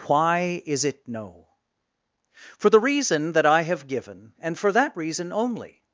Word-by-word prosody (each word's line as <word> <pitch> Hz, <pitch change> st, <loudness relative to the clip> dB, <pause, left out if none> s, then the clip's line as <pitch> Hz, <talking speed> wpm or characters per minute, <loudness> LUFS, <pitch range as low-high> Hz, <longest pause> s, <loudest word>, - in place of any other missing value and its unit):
Why 170 Hz, +4 st, +1 dB
is 145 Hz, -2 st, -1 dB
it 145 Hz, -2 st, -5 dB
no? 100 Hz, -8 st, -13 dB, 0.9 s
"For 210 Hz, -, -1 dB
the 220 Hz, -, +9 dB
reason 215 Hz, -, 0 dB
that 160 Hz, -1 st, +3 dB
I 155 Hz, +2 st, +6 dB
have 165 Hz, -4 st, -5 dB
given, 105 Hz, -5 st, -10 dB
and 165 Hz, 0 st, -6 dB
for 205 Hz, -1 st, +1 dB
that 245 Hz, +3 st, +2 dB
reason 165 Hz, +1 st, -6 dB
only." 225 Hz, +2 st, -5 dB
165 Hz, 160 wpm, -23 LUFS, 145-200 Hz, 0.9 s, the